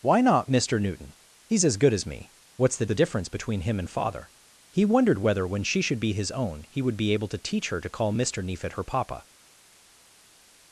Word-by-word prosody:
"Why 225 Hz, -, +6 dB
not, 245 Hz, -, +5 dB
Mister 125 Hz, -3 st, +3 dB
Newton? 100 Hz, -4 st, -5 dB, 0.3 s
He's 220 Hz, -4 st, +3 dB
as 145 Hz, -, +4 dB
good 140 Hz, +5 st, +6 dB
as 100 Hz, -, -1 dB
me. -, -, -13 dB, 0.2 s
What's 130 Hz, 0 st, +3 dB
the 115 Hz, -4 st, -2 dB
the -, -, -2 dB
difference 115 Hz, -, +1 dB
between 100 Hz, 0 st, -5 dB
him 110 Hz, +1 st, -2 dB
and 85 Hz, -3 st, -5 dB
father?" -, -, -5 dB, 0.4 s
He 195 Hz, -, +3 dB
wondered 220 Hz, -, +5 dB
whether, 100 Hz, -5 st, +2 dB
when 100 Hz, +2 st, -3 dB
she 190 Hz, -, +1 dB
should 140 Hz, -, 0 dB
be 110 Hz, -2 st, 0 dB
his 105 Hz, -1 st, -3 dB
own, 85 Hz, -, -5 dB
he 135 Hz, -, -4 dB
would 125 Hz, -5 st, -1 dB
be 105 Hz, -1 st, +1 dB
able 105 Hz, 0 st, -1 dB
to -, -, -6 dB
teach 215 Hz, 0 st, -3 dB
her -, -, -3 dB
to -, -, -8 dB
call 110 Hz, -3 st, -2 dB
Mister 120 Hz, -2 st, -1 dB
Neefit 90 Hz, -2 st, -6 dB
her -, -, -6 dB
papa. -, -, -4 dB
115 Hz, 220 wpm, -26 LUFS, 100-140 Hz, 0.4 s, Why